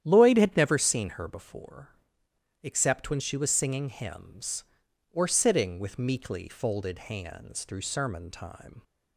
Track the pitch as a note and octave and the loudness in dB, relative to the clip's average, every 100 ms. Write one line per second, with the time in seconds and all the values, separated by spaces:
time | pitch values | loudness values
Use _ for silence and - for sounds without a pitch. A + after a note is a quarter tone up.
0 | D3+ G3+ A#3+ A#3 G#3 - D3 D3 - B2 | 6 8 8 8 4 4 2 2 2 0
1 | F#2+ - D#2+ F2 - - - - C#3+ _ | -4 -8 -10 -10 -14 -16 -16 -18 -20 _
2 | _ _ _ _ _ _ C#3+ - C#3+ C3 | _ _ _ _ _ _ -6 0 2 2
3 | - C#3+ - C#3 C#3+ - C3+ C3 C#3+ - | -2 -4 -2 -2 0 2 0 -2 -4 -6
4 | G#2+ - - F2+ - - _ _ _ _ | -10 -10 -16 -12 -10 -10 _ _ _ _
5 | _ E3+ F3+ - B3 F3+ F#2 F2 G#2 - | _ -2 2 4 4 4 0 -4 -8 -4
6 | B2 C3 - F#2 F2 - A#2+ G2+ G2 F2 | -2 -2 -4 -8 -8 -6 -4 -2 -4 -8
7 | - G#2 E2+ - - - - F#2+ - C#3+ | -10 -10 -10 -14 -12 -12 -8 -8 -4 -4
8 | C3+ E2+ E2+ - E2+ - - A2+ _ _ | -4 -6 -10 -12 -14 -14 -18 -20 _ _
9 | _ | _